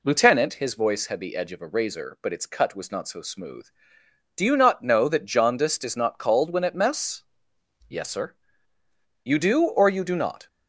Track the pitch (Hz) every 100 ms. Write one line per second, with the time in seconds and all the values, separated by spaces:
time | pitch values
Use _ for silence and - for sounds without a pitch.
0 | 139 143 240 143 143 - 135 113 107 101
1 | - 98 92 - 87 87 80 110 110 82
2 | 67 - 101 87 - - 143 98 90 95
3 | - 87 - - 80 60 - _ _ _
4 | _ _ _ - 202 277 254 - 123 110
5 | 139 151 98 120 113 123 156 - 120 120
6 | 117 - - 117 160 175 175 170 220 311
7 | - - _ _ _ _ _ _ _ 82
8 | 76 98 147 _ _ _ _ _ _ _
9 | _ _ 120 151 180 277 330 - 202 190
10 | 170 180 107 - - _